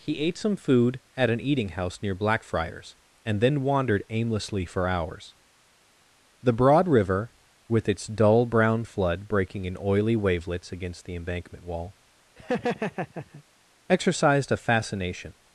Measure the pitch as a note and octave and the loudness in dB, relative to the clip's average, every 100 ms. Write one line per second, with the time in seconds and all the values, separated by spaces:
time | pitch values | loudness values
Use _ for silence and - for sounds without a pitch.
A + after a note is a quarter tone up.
0 | - D3+ D#3 - A3 G3 - B2 A#2+ B2 | -6 -4 -4 -2 -4 -2 2 4 4 0
1 | _ - A#2+ A#2 C3+ C#3+ G2+ - F#2 - | _ -2 0 0 0 -2 -2 -4 -6 -4
2 | G#2 F#2 G#2+ A2 - E2 G2 G#2 - - | -6 -2 0 0 -2 -4 -4 -8 -18 -20
3 | _ _ A#2 G#2+ B2 C#3+ C3+ C#3 B2+ G2+ | _ _ -4 0 2 2 0 0 2 0
4 | - A2+ A2+ G#2+ - G#2 F2 F#2+ F2+ F2+ | 0 -4 -2 -2 -2 -4 -4 -2 0 0
5 | D#2+ - - _ _ _ _ _ _ _ | -4 -10 -18 _ _ _ _ _ _ _
6 | _ _ _ _ B2 A#2 B2+ D#3 F#3 B2 | _ _ _ _ -2 4 6 6 6 4
7 | F#2+ F#2+ A#2 _ _ _ - A2+ - G2 | 4 0 -2 _ _ _ -2 0 0 -4
8 | - G#2+ G#2+ A2+ A#2+ A#2 A2 A2+ A2 - | -4 2 6 6 4 2 2 2 -2 -2
9 | F2+ F2 G#2 G#2 F#2 G#2 F#2 F#2 G2+ G2 | 0 -2 -2 -2 0 -4 -8 -4 0 2
10 | G#2+ A2+ G2 F2 E2+ F2 - F2+ F2+ F2 | 2 2 2 0 -2 -8 -8 -10 -10 -10
11 | - F2 E2+ F2+ - - F2 E2+ F2+ - | -12 -10 -6 -6 -8 -16 -10 -8 -8 -14
12 | _ _ _ - - B3 B3 G3 G3 - | _ _ _ -20 -6 -4 -4 -4 -6 -6
13 | E3 - - D3 _ _ _ _ - F#3 | -10 -10 -16 -20 _ _ _ _ -2 0
14 | - D#3+ D#3 C#3+ C3 A2 - A2+ - G#2 | 0 2 2 2 0 -2 2 0 0 -6
15 | F2+ F2+ E2 - _ | -6 -6 -14 -18 _